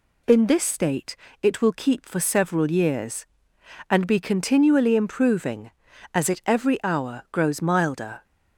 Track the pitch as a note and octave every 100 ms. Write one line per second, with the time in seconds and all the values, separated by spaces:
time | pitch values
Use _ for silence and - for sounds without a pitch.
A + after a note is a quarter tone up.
0 | _ _ - A#3 A3 E4 - - D#3+ C3+
1 | - - - _ - - A3+ - - B3
2 | - F3+ - G#3 F#3+ E3 D#3 F3 E3+ C3
3 | G#2+ - - _ _ _ - - - F#3+
4 | F#3 G#3 - G3 - C#4 D4 D4 A#3 A3+
5 | G#3+ - B3+ G3+ C3+ A2 G#2+ _ _ -
6 | - F3+ E3 F3+ - A3+ B3+ C4 G3 D#3+
7 | B2+ A#2+ - - D#3 D3 E3 F3+ D#3+ C3
8 | A2 A2+ _ _ _